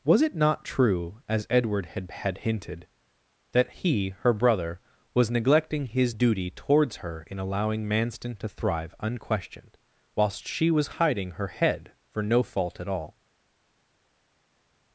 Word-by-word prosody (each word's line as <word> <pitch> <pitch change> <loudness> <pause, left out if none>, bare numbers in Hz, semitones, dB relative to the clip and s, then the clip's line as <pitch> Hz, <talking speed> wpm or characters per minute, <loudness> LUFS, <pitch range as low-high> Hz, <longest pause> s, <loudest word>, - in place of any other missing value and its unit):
Was - - +6
it 315 - +1
not 155 -1 +2
true, 100 -4 +1
as 110 -1 0
Edward 105 -7 +2
had 95 +2 -8
had 95 -1 -4
hinted, 95 -6 -4 0.6
that 125 +1 +4
he, 110 - +2
her 120 - +5
brother, 105 -7 +2 0.3
was 125 -2 +4
neglecting 145 +4 +3
his 125 0 +1
duty 110 -6 +1
towards 145 -2 +2
her 80 -2 -8
in 95 - -9
allowing 105 +3 -1
Manston 115 +2 -1
to 110 - -5
thrive 85 -3 -3
unquestioned, 110 -2 -5 0.4
whilst 105 -1 0
she 165 - +2
was 150 -3 +1
hiding 110 - +1
her - - -4
head - - 0 0.2
for 105 - -3
no 120 +4 +4
fault 90 -5 -4
at 90 - -7
all? 90 -5 -5
110 Hz, 145 wpm, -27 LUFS, 95-125 Hz, 0.6 s, Was